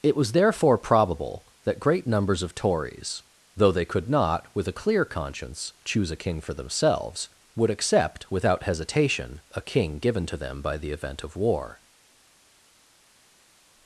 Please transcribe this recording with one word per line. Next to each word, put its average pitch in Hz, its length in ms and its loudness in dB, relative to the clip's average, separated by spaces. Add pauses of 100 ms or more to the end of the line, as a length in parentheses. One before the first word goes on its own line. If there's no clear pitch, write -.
It 151 120 4
was 127 160 2
therefore 160 480 4
probable 90 680 2 (160)
that - 160 -2
great 165 280 2
numbers 101 340 2
of 90 140 -6
Tories, - 680 -4 (340)
though 101 160 6
they 85 140 2
could 95 240 -2
not, 87 460 2
with 101 120 0
a 90 60 -4
clear 208 320 0
conscience, 71 680 -8 (120)
choose 98 240 0
a 80 60 -4
King 80 260 -4
for - 140 -8
themselves, 67 760 -2 (260)
would 113 140 4
accept, - 640 0
without 92 320 2
hesitation, 80 760 -2 (100)
a - 100 -6
King 78 380 -2
given 104 260 0
to 80 120 -8
them 67 260 -8
by 73 140 -2
the 76 140 -6
event 69 320 -8
of - 120 -14
war. 90 460 -2 (2000)